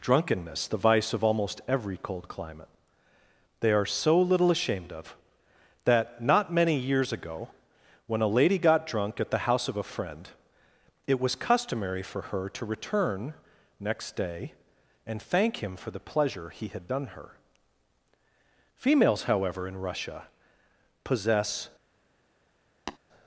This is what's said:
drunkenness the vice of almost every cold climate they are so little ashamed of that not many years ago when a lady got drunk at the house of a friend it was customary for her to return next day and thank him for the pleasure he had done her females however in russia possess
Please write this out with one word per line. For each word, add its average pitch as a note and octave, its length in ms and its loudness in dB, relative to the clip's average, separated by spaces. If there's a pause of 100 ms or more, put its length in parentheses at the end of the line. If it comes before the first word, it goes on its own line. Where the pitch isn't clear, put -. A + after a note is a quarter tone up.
drunkenness G#2+ 640 0
the - 100 -4
vice A2 360 4
of A2 100 0
almost A2 440 0
every G#2+ 280 -2
cold F2+ 320 -8
climate D#2+ 400 -12 (920)
they A2+ 120 4
are G#2 140 4
so D#3+ 340 2
little F3+ 300 4
ashamed F#2+ 420 -2
of E2 240 -12 (680)
that A#2+ 360 2
not D#3 300 2
many E3+ 260 2
years C3 360 0
ago E2+ 360 -8 (580)
when A2 140 0
a A2 60 4
lady C#3 300 4
got D#3+ 300 4
drunk G#2+ 320 -2
at A2 100 -2
the G#2+ 160 -2
house B2 220 0
of G#2 100 -4
a G2+ 60 -2
friend E2+ 460 -8 (760)
it C3+ 140 0
was B2+ 160 0
customary G#2 680 0
for F#2+ 220 -8
her G2 260 -4
to - 160 -8
return A2+ 680 -4 (440)
next - 360 -6
day F#2 380 -6 (520)
and A2 160 -6
thank A3 420 -2
him F#2+ 120 -6
for - 160 -12
the F#2+ 80 -10
pleasure G#2+ 500 -2
he G#2 200 -10
had F2+ 200 -10
done C3 200 -4
her E2 240 -16 (1400)
females A#3 480 4
however F#2 440 0
in F#2+ 100 -8
russia F2+ 500 -6 (760)
possess G#2+ 680 0 (1600)